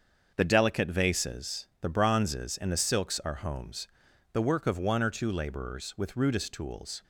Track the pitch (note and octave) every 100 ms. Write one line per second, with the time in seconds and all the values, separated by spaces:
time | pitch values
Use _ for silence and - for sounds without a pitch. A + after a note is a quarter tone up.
0 | _ _ _ - F2 A2 A2+ - F2 F2+
1 | F#2 E2+ C2+ A#1+ C#2+ - - _ F2+ E2
2 | G#2+ A2 G2+ C2+ B1 - F#2+ E2+ - A2+
3 | F#2 - D#2+ C#2+ E2+ C2+ A1+ - - _
4 | _ _ _ A2+ A2+ D#3+ - F#2 F#2+ A2+
5 | A2+ - A2+ F2+ D2+ C2+ B1 C2 - -
6 | G2+ A#2+ C#3 A2 - - C#2+ A1+ - -